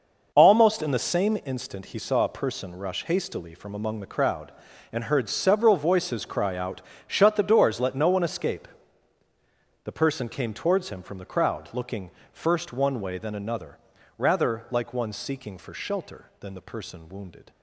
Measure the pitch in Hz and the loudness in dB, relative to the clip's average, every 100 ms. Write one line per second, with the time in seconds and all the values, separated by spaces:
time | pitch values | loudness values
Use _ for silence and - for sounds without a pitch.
0 | _ _ _ - 170 220 220 - 151 131 | _ _ _ 8 8 8 6 4 -2 -2
1 | - 175 202 220 135 127 - 98 92 113 | 0 0 0 -2 -4 -6 -6 -10 -8 -8
2 | - 127 104 - 135 - 92 90 95 90 | -2 0 0 0 -6 -4 -10 -6 -6 -6
3 | - 180 - 101 85 82 101 101 110 110 | -2 -2 -2 -8 -8 -12 -10 -4 -4 -4
4 | 98 - 135 82 78 - - - - 113 | -6 0 0 0 -10 -18 -20 -20 -8 -6
5 | 113 147 113 - 190 208 226 175 151 185 | 0 0 0 0 2 6 6 4 4 2
6 | - 113 - - 101 90 92 - - - | 0 -6 -4 -2 0 0 -4 -6 -14 -20
7 | - - 208 214 180 220 127 107 127 135 | -8 4 6 6 4 6 6 4 -2 2
8 | 160 185 175 - 143 90 - - _ _ | 2 2 0 -2 -4 -4 -10 -20 _ _
9 | _ _ _ _ _ _ _ _ - - | _ _ _ _ _ _ _ _ -12 0
10 | 160 - 120 - 117 104 165 185 - 95 | 0 2 -6 -4 -4 -2 0 0 0 -10
11 | - 95 90 - 151 80 78 120 120 110 | -10 -12 -4 0 0 0 -6 -8 -6 -8
12 | 90 - - - 160 170 - 120 139 131 | -8 -16 -20 -4 0 0 -2 -2 0 0
13 | 95 92 107 104 104 113 76 - _ _ | -4 -4 -6 -6 -4 -6 -8 -18 _ _
14 | _ - 131 180 139 113 - 120 120 123 | _ -2 0 2 0 0 -2 -2 -2 -4
15 | 113 101 - 135 107 95 - 85 - 202 | -4 -4 -8 -8 -8 -12 -12 -12 -6 -6
16 | - 67 - _ 101 95 - 113 - 87 | -6 -18 -20 _ -12 -12 -10 -10 -10 -14
17 | 82 95 95 - - _ | -12 -12 -12 -14 -20 _